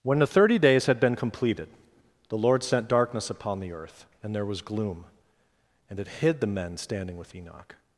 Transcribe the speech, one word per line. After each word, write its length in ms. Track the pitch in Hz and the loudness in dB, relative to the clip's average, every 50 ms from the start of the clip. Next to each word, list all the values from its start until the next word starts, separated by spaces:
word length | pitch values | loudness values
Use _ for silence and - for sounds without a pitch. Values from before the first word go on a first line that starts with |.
| _ | _
When 140 | 127 139 | 0 2
the 80 | 147 147 | 4 2
thirty 320 | - - 190 202 220 240 | 4 6 4 6 6 6
days 300 | 214 156 135 131 131 - | 6 6 6 6 6 4
had 120 | - 127 117 | 2 2 4
been 160 | 135 123 | 2 2
completed, 540 | 123 - 131 117 - - 127 117 104 - 80 - - _ _ _ _ _ _ _ _ _ _ _ | 2 0 -4 -6 -4 -2 0 0 0 -2 -6 -14 -16 _ _ _ _ _ _ _ _ _ _ _
the 80 | 110 | -4
Lord 260 | 110 110 120 131 127 | 0 2 4 4 2
sent 240 | - - 139 123 113 | 2 0 0 0 2
darkness 440 | 113 123 120 120 120 - 110 - - | 2 2 2 2 2 -2 -8 -6 -8
upon 280 | 98 - - 107 98 95 | -10 -8 -6 -6 -6 -6
the 140 | 95 90 | -6 -10
earth, 320 | 85 80 78 - - - - _ _ _ | -10 -12 -14 -16 -18 -20 -20 _ _ _
and 100 | - 104 | -10 -6
there 120 | 107 104 104 | -6 -4 -4
was 160 | 101 101 92 | -4 -6 -8
gloom, 460 | - - 107 107 107 101 87 85 80 - _ _ _ _ _ _ _ _ _ _ _ _ _ _ _ _ | -8 -6 -4 -4 -4 -4 -6 -8 -14 -20 _ _ _ _ _ _ _ _ _ _ _ _ _ _ _ _
and 80 | 101 98 | -10 -10
it 80 | 98 | -10
hid 320 | - - - 151 160 165 139 | -10 -6 0 0 0 0 0
the 80 | 120 | -2
men 300 | 104 101 95 87 87 87 | -2 -2 -4 -6 -6 -10
standing 400 | 85 - - 113 98 92 92 90 | -12 -10 -8 -8 -8 -8 -8 -10
with 180 | 87 82 - - | -14 -16 -16 -16
Enoch. 440 | 92 87 85 80 73 - _ - _ _ _ _ | -18 -18 -18 -20 -20 -20 _ -20 _ _ _ _